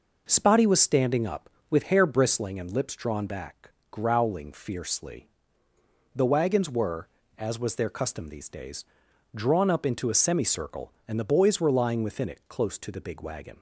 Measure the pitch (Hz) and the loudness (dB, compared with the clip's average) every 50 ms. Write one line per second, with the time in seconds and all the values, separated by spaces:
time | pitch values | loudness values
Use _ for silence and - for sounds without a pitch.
0 | _ _ _ _ _ - - - - 202 214 233 226 208 190 - - - - 139 | _ _ _ _ _ -2 -2 2 4 6 6 6 6 6 6 4 4 4 4 2
1 | 131 123 127 120 113 98 73 - _ - _ _ _ _ 156 147 - - 190 196 | 4 2 2 0 0 -2 -4 -8 _ -16 _ _ _ _ 2 2 2 4 4 4
2 | 190 156 117 135 131 123 - - 107 95 95 95 87 87 95 123 135 - - - | 4 4 4 2 2 2 2 -2 -4 -6 -6 -6 -8 -4 -4 -4 -4 -4 -8 -6
3 | - 120 110 104 101 95 101 95 85 80 - _ - - _ _ _ _ - 110 | -4 -2 -2 -2 -2 -4 -6 -8 -8 -12 -16 _ -20 -20 _ _ _ _ -10 -4
4 | 107 113 120 120 117 113 98 80 73 73 - - - - 98 90 85 - - - | 0 2 2 2 2 2 -2 -6 -10 -12 -16 -12 -10 -8 -6 -6 -6 -6 -8 -8
5 | - 69 58 60 - _ _ _ _ _ _ _ _ _ _ _ _ _ _ _ | -8 -12 -14 -16 -18 _ _ _ _ _ _ _ _ _ _ _ _ _ _ _
6 | _ _ _ 131 131 123 143 147 165 190 196 202 190 151 123 120 110 87 85 82 | _ _ _ 0 2 4 4 2 2 2 2 2 0 0 0 0 0 0 -2 -6
7 | 85 _ _ _ _ _ _ - 110 110 117 113 120 117 - - 117 107 - - | -10 _ _ _ _ _ _ -8 -6 -6 -4 -2 -4 -4 -2 -2 -4 -4 -2 -4
8 | 131 - - - 82 76 76 73 69 - - 73 65 67 - - - _ _ _ | -6 -4 -4 -8 -12 -10 -12 -14 -14 -14 -12 -12 -12 -10 -12 -14 -16 _ _ _
9 | _ _ _ _ _ _ - 110 104 123 156 180 196 - 170 - - 139 120 - | _ _ _ _ _ _ -12 -4 0 2 2 4 4 2 2 0 0 -2 -2 -2
10 | - 117 107 - - 170 175 170 117 - - - 78 71 - 69 64 - _ _ | -2 -2 0 0 2 2 2 0 0 0 -2 -4 -6 -8 -8 -10 -10 -10 _ _
11 | _ - 110 113 110 98 143 175 190 214 196 - 170 151 131 127 120 117 117 117 | _ -6 -4 -4 0 2 4 6 6 4 4 2 0 2 2 2 2 2 0 0
12 | 110 107 - - 127 92 - _ _ _ - - 117 98 - - - - 95 95 | -2 -4 -4 -4 -6 -6 -6 _ _ _ -4 -2 -2 -2 -2 -8 -12 -10 -10 -8
13 | - 92 82 80 76 78 78 73 73 - - - | -10 -10 -10 -10 -10 -10 -10 -10 -14 -16 -18 -18